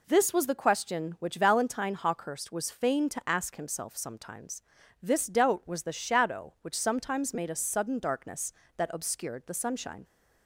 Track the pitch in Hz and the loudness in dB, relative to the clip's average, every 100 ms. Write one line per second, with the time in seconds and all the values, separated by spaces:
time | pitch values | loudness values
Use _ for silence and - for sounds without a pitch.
0 | - 339 - 349 262 277 226 202 - 170 | 6 4 6 2 0 2 4 4 0 -4
1 | 160 170 170 165 196 233 247 - 196 196 | -4 -4 -6 4 6 6 4 0 -2 0
2 | 170 170 - 139 - 165 - - 240 285 | 0 0 -6 -10 -6 -6 -6 0 2 2
3 | 294 - - 175 - - 151 - 107 - | 2 -2 -2 -2 -2 -8 -8 -6 -8 -8
4 | - 110 - 110 - - _ _ - _ | -10 -10 -14 -16 -14 -14 _ _ -20 _
5 | 180 302 - 202 262 208 - 170 - - | 0 0 2 4 4 4 -2 -6 -6 -8
6 | - 233 226 98 80 _ 165 - 220 247 | 2 4 4 0 -10 _ -8 -2 0 0
7 | - 269 277 - 170 160 - 208 208 262 | -2 -2 -2 -4 -4 -4 -2 0 0 -2
8 | 160 135 - 170 - _ _ - 170 170 | -2 -2 -6 -8 -8 _ _ -4 -2 -2
9 | - - 165 123 - 175 233 254 - 85 | -4 -4 -6 -8 -8 -4 -2 -4 -6 -12
10 | - _ _ _ | -16 _ _ _